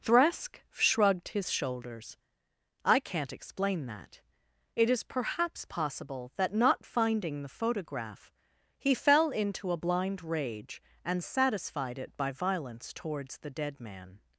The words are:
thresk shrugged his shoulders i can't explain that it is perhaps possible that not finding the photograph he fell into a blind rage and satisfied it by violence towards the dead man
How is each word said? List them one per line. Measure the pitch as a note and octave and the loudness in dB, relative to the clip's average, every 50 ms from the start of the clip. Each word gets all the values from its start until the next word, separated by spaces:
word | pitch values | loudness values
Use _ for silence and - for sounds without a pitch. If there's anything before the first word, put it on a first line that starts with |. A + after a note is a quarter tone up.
| - | 4
thresk | - A#3 A#3+ C#4 E4+ - - - - - - _ _ | 6 6 8 8 6 2 -2 -12 -14 -16 -18 _ _
shrugged | _ - - - - A#3 G#3+ G3+ F#2+ F2 _ | _ 0 0 2 4 4 4 4 4 2 _
his | - - G#2 F#2+ - | -4 -4 -4 -2 -2
shoulders | - - D3 C3 B2+ B2 A#2+ B2 A#2 A2+ A2+ - - _ _ _ _ _ _ _ _ _ _ _ _ _ _ | -2 -2 -2 -2 -4 -4 -6 -8 -10 -10 -12 -14 -16 _ _ _ _ _ _ _ _ _ _ _ _ _ _
i | F3 G#3+ C#4+ | 6 6 6
can't | _ - - E3 C#3+ - | _ 0 -2 -2 -2 -2
explain | B2+ - - - - - F#3+ G3 G3 E3 C3+ | -6 -10 -12 -12 -4 -2 0 0 0 -2 -2
that | B2 G#2+ G2+ D#2 - - - _ _ _ _ _ _ _ _ _ _ _ | -4 -6 -8 -10 -16 -20 -20 _ _ _ _ _ _ _ _ _ _ _
it | A#3+ A3+ A3+ | 2 4 4
is | B3+ A3+ - | 4 0 -2
perhaps | _ - C4 A3+ - - - E4+ E4+ _ - - | _ -4 -2 -2 -2 -2 -2 -2 -2 _ -12 -14
possible | - - F3+ D#3 D3+ - - C#3+ C#3 C#3 C3 B2 B2 _ | -8 -4 -2 -2 -2 -2 -6 -10 -8 -8 -8 -8 -8 _
that | - F#3+ - - | -2 0 0 2
not | G#3+ A#3 C4+ D4+ - - | 4 4 4 4 2 -4
finding | - - A#3+ A3+ A3+ A3 A3 F#3 D#3+ C#3+ D3 C#3 | -2 0 2 2 4 2 0 0 -2 -4 -4 -6
the | C#3+ - | -8 -6
photograph | - A3+ A3+ A#3+ G#3+ E3 - D3 B2 A2+ A2 G2 - - - _ _ _ _ _ _ _ _ _ | -2 -2 0 0 -2 -4 -4 -6 -4 -4 -6 -10 -14 -18 -20 _ _ _ _ _ _ _ _ _
he | _ - C4+ C4 | _ 2 2 2
fell | - - C#4+ C#4+ D4+ E4 D#4 | 4 6 6 6 6 4 2
into | A3 G#3+ G#3 G3+ F#3+ - - F#3 | 0 0 -2 -2 -2 -4 -2 -2
a | F3 D#3+ E3+ | -2 0 0
blind | F3 F3 F3+ F#3 F#3+ G3 F3 E3+ | 0 0 0 0 -2 -4 -4 -4
rage | D#3+ E3 D#3 C#3+ B2 A2 G#2+ A2+ - - - _ _ _ _ _ | -2 -2 0 0 -2 -4 -6 -8 -12 -14 -16 _ _ _ _ _
and | - F3+ F3+ | -2 -2 -2
satisfied | E3+ - - C4 C4 C4+ A3+ G3 - - - D3+ C3+ B2+ B2 C3+ | -2 -2 0 0 2 2 0 -4 -6 -6 -4 -4 -4 -4 -4 -6
it | B2 - _ | -8 -10 _
by | - C#3 C3+ | -4 -4 -4
violence | C3+ - F3+ F#3 F#3+ F3 C#3+ B2 A2+ A#2 - - - | -2 -2 0 0 0 -2 -4 -6 -8 -10 -12 -14 -14
towards | - - D#3+ D3+ C#3+ C3+ C3+ - - | -8 -6 -4 -4 -4 -6 -8 -12 -10
the | - C#3+ | -10 -8
dead | C3 D#3 D3+ D3 C#3+ - | -6 -4 -4 -4 -6 -8
man | A#2+ G#2+ F#2+ F#2+ F#2 F#2 G2 G#2 _ _ _ | -10 -10 -10 -10 -12 -14 -16 -20 _ _ _